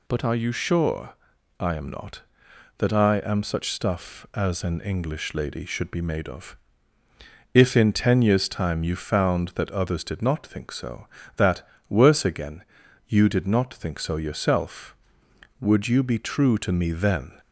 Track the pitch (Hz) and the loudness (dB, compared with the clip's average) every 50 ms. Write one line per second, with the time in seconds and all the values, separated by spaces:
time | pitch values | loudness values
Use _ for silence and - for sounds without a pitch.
0 | _ _ 123 120 - 117 117 117 113 120 120 - - - 175 170 160 110 - - | _ _ -4 -2 -2 -2 -2 0 -2 -2 -4 -4 0 0 2 2 2 2 0 -4
1 | - - - _ _ _ _ _ _ _ _ _ 90 87 82 76 71 71 - - | -8 -16 -18 _ _ _ _ _ _ _ _ _ -4 -4 -4 -4 -6 -8 -10 -10
2 | - - - - _ _ _ _ _ _ - - - _ _ _ - 95 107 104 | -12 -12 -16 -18 _ _ _ _ _ _ -20 -20 -20 _ _ _ -2 0 2 4
3 | 104 104 107 101 - 101 104 104 104 - - - - - - - - 101 87 85 | 4 4 2 0 0 -2 -2 -2 -2 -2 -6 -4 -4 -6 -8 -4 -2 -2 -2 -4
4 | - - - - - _ - - 101 92 87 - - 87 85 82 - 104 95 92 | -8 -18 -20 -20 -20 _ -4 -2 -2 -2 -2 -2 -4 -4 -4 -4 -4 -4 -4 -4
5 | 82 78 78 80 - - - 78 76 71 - 80 80 - - - 87 - - 85 | -4 -6 -6 -6 -8 -6 -4 -4 -4 -4 -6 -8 -10 -8 -6 -6 -6 -6 -4 -4
6 | 85 85 80 80 78 71 64 - - - - _ _ _ _ _ _ _ _ _ | -4 -2 -4 -4 -6 -8 -12 -14 -16 -18 -20 _ _ _ _ _ _ _ _ _
7 | _ _ _ _ - - - - _ _ _ 123 127 123 - 123 110 107 101 - | _ _ _ _ -20 -20 -20 -20 _ _ _ 8 8 8 6 4 4 4 2 2
8 | - 123 123 127 120 107 98 95 - - - - 95 87 82 82 82 85 87 - | 2 2 4 4 6 4 4 4 2 -4 -4 -2 -2 -2 0 -2 -2 -2 -4 -6
9 | - - 113 101 95 92 90 87 90 87 - - 82 - - 101 92 87 92 80 | -4 -2 0 2 2 2 0 0 -2 -4 -4 -6 -6 -4 -2 -4 -2 -2 -2 -6
10 | - - 80 76 110 123 147 151 - - - 76 - - - - - 62 60 - | -4 -8 -8 -2 -2 -2 -2 -2 -6 -14 -14 -14 -14 -12 -14 -12 -10 -10 -10 -12
11 | - _ - - - - _ - 107 95 90 - - _ _ _ _ _ 101 104 | -16 _ -20 -20 -20 -18 _ 2 2 2 2 0 -8 _ _ _ _ _ 4 6
12 | 123 147 151 - - 95 80 - 73 73 76 87 - _ _ _ _ _ _ _ | 8 8 6 4 0 -2 -2 -2 -10 -10 -12 -16 -18 _ _ _ _ _ _ _
13 | _ _ 110 104 104 101 98 92 85 95 107 120 127 127 - - - 85 71 - | _ _ 4 4 4 4 4 0 0 0 0 0 0 -4 -10 -10 -10 -8 -8 -6
14 | - - 80 80 80 76 78 - - - 135 92 82 78 - - - - - _ | -6 -4 -4 -4 -4 -6 -6 -4 0 0 2 0 0 -4 -12 -18 -20 -20 -20 _
15 | _ _ _ _ _ _ _ _ - _ _ _ - 101 107 104 104 117 120 135 | _ _ _ _ _ _ _ _ -20 _ _ _ 2 4 4 4 4 2 2 2
16 | 131 127 120 110 - - - - 143 131 113 104 - - 92 87 87 82 82 80 | 2 0 -2 -4 -4 -6 0 2 4 4 4 2 0 -2 0 0 0 0 -2 0
17 | 98 101 95 73 65 80 - - _ _ | 0 0 0 0 -4 -10 -18 -20 _ _